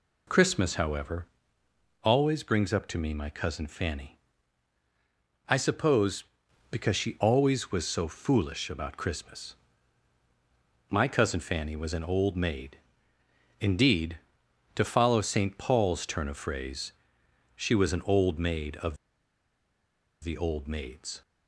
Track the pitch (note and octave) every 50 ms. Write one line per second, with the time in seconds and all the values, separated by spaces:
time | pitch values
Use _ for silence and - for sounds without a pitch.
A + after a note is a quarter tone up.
0 | _ _ _ _ _ - - - F3+ F3+ - - F#2+ F2 - - E2 D#2 D2+ D2
1 | D2 - E2+ F2 F2 _ _ _ _ _ _ _ _ _ _ _ _ _ _ _
2 | - A2 A#2 C#3 D3 D3+ D#3 C#3+ - - A2+ G#2 G2+ F#2 G#2+ G2 - - - F2
3 | D#2+ D#2 D2+ D2+ D2 D2+ - - - F2 D#2 - D#2 D2 - - F#2 D#2+ D2+ C#2+
4 | C#2 C#2 - _ _ _ _ _ _ _ _ _ _ _ _ _ _ _ _ _
5 | _ _ _ _ _ _ _ _ _ - C3 C3+ - - - - - D#3 C#3 A2
6 | G2+ G2 F2+ - - _ _ _ _ _ _ _ _ _ - - - A2+ G2 -
7 | - A#2 - - - G#2+ B2 C#3 C#3 C3+ C3+ B2+ - - - F2+ E2 - - -
8 | F2 D#2+ - - - - C#3 A2+ D#2+ C#2+ - - - - D#2 - D2+ D2 - -
9 | - F#2 D#2 - - - - - - - - _ _ _ _ _ _ _ _ _
10 | _ _ _ _ _ _ _ _ _ _ _ _ _ _ _ _ _ _ G2 G#2
11 | A#2+ C3 - - A2+ - - F2 - - F#2 D#2+ D#2 D2+ D2+ D#2 D#2+ D#2+ E2 E2
12 | D#2+ E2+ F#2 F#2+ G2 G2+ F2 F#2 F2 E2+ C#2+ C2 C2 C2+ - - _ _ _ _
13 | _ _ _ _ _ _ _ _ _ _ _ _ A2 G2+ F#2+ F2+ C3 C#3+ G#2 E2
14 | E2 E2 E2 - _ _ _ _ _ _ _ _ _ _ _ - G#2+ - - B2
15 | A#2+ B2 A#2+ A2 G2+ - - A2 G2 G2 - - - - C3 A#2 G#2 F#2 E2+ -
16 | - - - E2+ D2+ C#2+ C#2+ - - E2 C#2+ C2+ C2 C2 C2+ - - - _ _
17 | _ _ _ _ _ _ _ _ _ _ _ - - - B2+ G2+ F#2+ E2 F#2 E2
18 | - - G2 G2+ F#2 F#2 D#2+ D#2+ E2+ E2+ E2 D#2+ D2+ D2+ D2 - - F2 D#2 -
19 | _ _ _ _ _ _ _ _ _ _ _ _ _ _ _ _ _ _ _ _
20 | _ _ _ _ - E2+ D#2 D2 F2 E2 D#2 D2 C2+ C#2 D#2 D#2 C2+ B1 D2+ -
21 | - - - - _ _ _ _ _